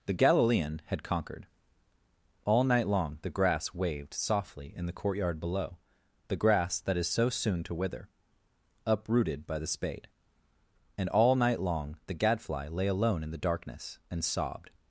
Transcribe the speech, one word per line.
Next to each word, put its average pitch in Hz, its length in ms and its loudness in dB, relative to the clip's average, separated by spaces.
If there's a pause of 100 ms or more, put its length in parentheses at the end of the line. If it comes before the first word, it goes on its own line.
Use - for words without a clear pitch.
The 101 60 -2
Galilean 113 720 4
had 87 160 -4
conquered. - 440 -4 (960)
All 113 200 4
night 123 240 2
long 85 340 0
the 92 80 -4
grass 87 440 0
waved 78 400 -4
softly 80 640 -4
in 87 120 -4
the 87 60 -4
courtyard 95 460 -2
below 87 380 -2 (500)
the 101 80 -2
grass 92 440 2
that 92 180 -2
is 87 120 0
so 120 200 2
soon 95 320 -2
to 85 140 -4
wither, 92 320 -4 (760)
uprooted 107 600 0
by 78 140 -4
the 80 80 -4
spade; - 400 -6 (920)
and 92 120 0
all 120 260 4
night 123 240 2
long 78 480 -2
the 92 60 -4
Gadfly 82 560 0
lay 90 180 0
alone 98 340 0
in 78 100 -4
the 80 60 -6
darkness, - 640 -4 (100)
and 85 140 -4
sobbed. - 480 -4 (180)